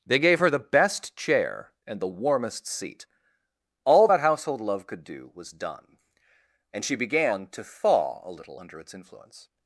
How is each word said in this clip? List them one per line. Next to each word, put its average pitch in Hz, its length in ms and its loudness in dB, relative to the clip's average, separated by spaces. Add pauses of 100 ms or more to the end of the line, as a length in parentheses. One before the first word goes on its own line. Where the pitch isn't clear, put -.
They 127 140 2
gave 165 200 4
her 175 100 4
the 139 100 0
best 156 560 0
chair 76 580 -2 (120)
and 107 140 -10
the 92 80 -4
warmest 117 600 -4
seat. - 380 -12 (800)
All 180 220 8
that 190 160 4
household 151 400 0
love 101 260 -4
could 85 180 -12
do 67 300 -14
was 87 180 -18
done; 82 460 -12 (720)
and 104 120 -8
she 131 100 -4
began 117 520 -2
to - 160 -16
thaw 90 640 0
a 92 40 -12
little 76 300 -16
under 87 200 -18
its 80 160 -18
influence. - 540 -20 (160)